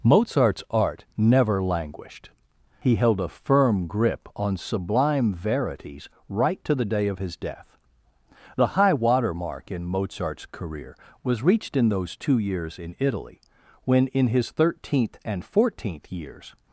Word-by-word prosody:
Mozart's - - +5
art - - 0
never 110 -3 +4
languished: 85 -5 -5 0.5
he 125 -3 +3
held 110 -4 +3
a 90 - -3
firm 125 -9 +3
grip 110 +6 -1
on 100 -2 -2
sublime 115 +7 +1
verities 75 -4 -4 0.2
right 115 - 0
to 150 - +1
the 125 -7 -1
day 105 -2 0
of 100 -2 -3
his 90 -3 -6
death. - - -10 0.8
The - - +1
high 200 -1 +7
water 120 - +2
mark 85 +3 -8
in 85 -1 -6
Mozart's 95 +2 -4
career 80 -3 -10 0.3
was 125 -2 -1
reached 190 0 +2
in 120 -4 +4
those 95 -5 -2
two 135 -4 +1
years 95 -5 -4
in 85 0 -10
Italy, 135 -7 -2 0.4
when 130 0 +4
in 130 -1 +2
his 120 0 0
thirteenth 145 -6 0
and 100 -5 -4
fourteenth 130 - -1
years. 85 -5 -11
110 Hz, 145 wpm, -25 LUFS, 90-130 Hz, 0.8 s, high